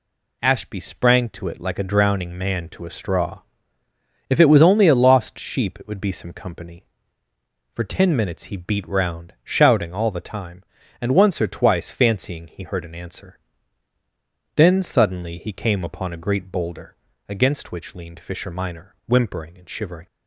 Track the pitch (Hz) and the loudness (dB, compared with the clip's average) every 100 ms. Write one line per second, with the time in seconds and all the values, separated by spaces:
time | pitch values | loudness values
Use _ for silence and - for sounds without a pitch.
0 | _ _ _ _ 127 131 - 98 - - | _ _ _ _ 0 0 -2 -10 -10 0
1 | 123 123 120 - 92 - 90 92 95 101 | 4 4 0 -6 -8 -4 -6 -4 0 4
2 | 101 98 87 87 95 92 85 - 85 - | 4 2 -4 -4 -4 -4 -6 -12 -12 -10
3 | - 92 85 87 _ _ _ _ _ _ | -2 0 0 -6 _ _ _ _ _ _
4 | _ _ _ 123 135 151 165 214 190 123 | _ _ _ 4 8 8 8 6 4 6
5 | 127 131 - - - - 101 - - 101 | 6 6 2 -14 -8 -4 -4 -4 -10 -6
6 | 98 95 87 - 90 85 85 85 _ _ | -4 -6 -10 -10 -12 -10 -14 -16 _ _
7 | _ _ _ _ _ _ _ - 107 - | _ _ _ _ _ _ _ -6 -4 2
8 | 190 139 98 82 - 95 87 101 98 95 | 2 2 0 -4 -10 -10 -2 -4 0 0
9 | 90 82 85 _ - - 147 110 85 90 | 0 -4 -12 _ -10 2 4 4 -2 -4
10 | 113 90 - 107 87 87 _ _ _ _ | -4 -4 -8 -10 -10 -14 _ _ _ _
11 | 123 143 208 - 107 - 117 90 - - | 0 4 4 2 -4 2 2 2 -2 0
12 | 120 107 - 82 82 - 90 95 82 82 | 2 2 -6 -10 -12 -14 -6 -6 -6 -12
13 | 87 - - _ _ _ _ _ _ _ | -12 -14 -20 _ _ _ _ _ _ _
14 | _ _ _ _ _ - 170 190 185 - | _ _ _ _ _ 4 4 4 0 2
15 | 104 90 87 85 110 - 117 101 87 - | 2 0 -8 -8 -10 -4 -2 -2 -4 -6
16 | 92 85 92 101 92 90 85 85 85 _ | -6 -4 -2 -2 -2 -6 -6 -8 -18 _
17 | _ _ - 98 127 147 - 87 - 90 | _ _ -12 0 0 0 -6 -10 -10 -14
18 | 85 85 - 95 95 87 92 82 - _ | -14 -14 -10 -8 -6 -6 -6 -8 -16 _
19 | - 123 120 85 80 90 92 - 95 85 | -2 0 0 -6 -10 -18 -16 -10 -8 -10
20 | 82 _ | -16 _